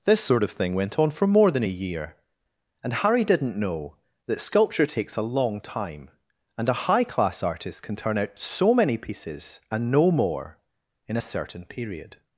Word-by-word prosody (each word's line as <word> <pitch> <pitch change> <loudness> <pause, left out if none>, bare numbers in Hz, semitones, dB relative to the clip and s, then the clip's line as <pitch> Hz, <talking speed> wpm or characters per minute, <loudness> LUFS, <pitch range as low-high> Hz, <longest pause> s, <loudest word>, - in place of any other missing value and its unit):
This 215 +1 +6
sort 125 - +3
of 105 - +1
thing 90 0 -3
went 100 +2 -3
on 155 -1 +3
for 160 +7 0
more 205 -1 +7
than 130 -6 -1
a 95 -4 -3
year, 85 -5 -7 0.7
and 125 - -4
Harry 225 - +3
didn't 155 - +1
know 80 -8 -5 0.3
that - - -1
sculpture 205 -7 +4
takes 115 -7 -3
a 110 +1 -2
long 120 -5 -1
time 75 -10 -8 0.5
and - - -1
a - - -2
high - - +4
class - - 0
artist - - -4
can 105 - -8
turn 110 0 -3
out 100 0 -3
so 210 +5 +4
many 215 - +3
pieces 110 - -7
and 115 +3 -2
no 155 +6 +6
more 155 -4 -2 0.5
in 110 - -4
a - - 0
certain 90 -5 -3
period. 105 -6 -11
115 Hz, 190 wpm, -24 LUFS, 100-160 Hz, 0.7 s, more